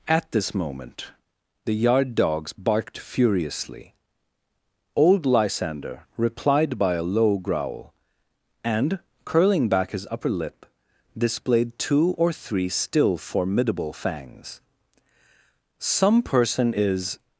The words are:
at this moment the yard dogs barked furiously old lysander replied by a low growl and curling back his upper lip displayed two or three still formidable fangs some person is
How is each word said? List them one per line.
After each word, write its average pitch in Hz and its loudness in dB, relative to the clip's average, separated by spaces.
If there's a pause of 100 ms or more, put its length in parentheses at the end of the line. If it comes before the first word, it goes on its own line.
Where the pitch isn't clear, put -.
at 160 0
this - -2
moment 67 -6 (580)
the 110 0
yard 120 2
dogs 80 0
barked 107 -2
furiously 82 -2 (1000)
old 170 4
lysander 82 0 (100)
replied 139 0
by 95 2
a 85 -2
low 104 2
growl 73 -6 (680)
and 123 -2 (260)
curling 170 2
back 95 0
his 101 -8
upper 120 -4
lip 85 -6 (540)
displayed 117 0
two 160 0
or 170 0
three 92 -2
still 107 0
formidable 95 -2
fangs 69 -8 (1200)
some 226 2
person 120 2
is 95 0 (220)